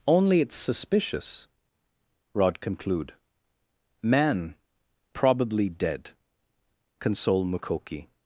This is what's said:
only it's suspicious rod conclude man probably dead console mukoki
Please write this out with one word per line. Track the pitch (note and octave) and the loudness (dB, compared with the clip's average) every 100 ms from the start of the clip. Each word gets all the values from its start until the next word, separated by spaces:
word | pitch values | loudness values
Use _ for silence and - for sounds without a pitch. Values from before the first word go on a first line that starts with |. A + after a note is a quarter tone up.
| - | 4
only | F3 G3 F3+ | 4 6 4
it's | D3 | 2
suspicious | - - B2 - G#3 - D2 - - - _ _ _ _ _ _ _ _ | 0 0 -2 0 0 0 -6 -6 -10 -14 _ _ _ _ _ _ _ _
rod | G#2 F#2 F2 | 2 2 0
conclude | - F#2+ - F2 C#2+ - _ _ _ _ _ _ _ _ | -8 -6 -2 -4 -4 -14 _ _ _ _ _ _ _ _
man | A2+ C3 D3+ G2+ E2 - _ _ _ _ _ | 0 2 2 -2 -6 -12 _ _ _ _ _
probably | - C3+ B2+ A#2+ G#2+ G2 | 0 2 2 0 0 -2
dead | E2 F2 C#2 - _ _ _ _ _ _ _ _ _ | -2 -4 -4 -12 _ _ _ _ _ _ _ _ _
console | A#2 G#2 - F#2+ | -4 -2 0 0
mukoki | F#2 F2+ - E2 - D2+ - _ | 0 -6 -4 -6 -6 -14 -14 _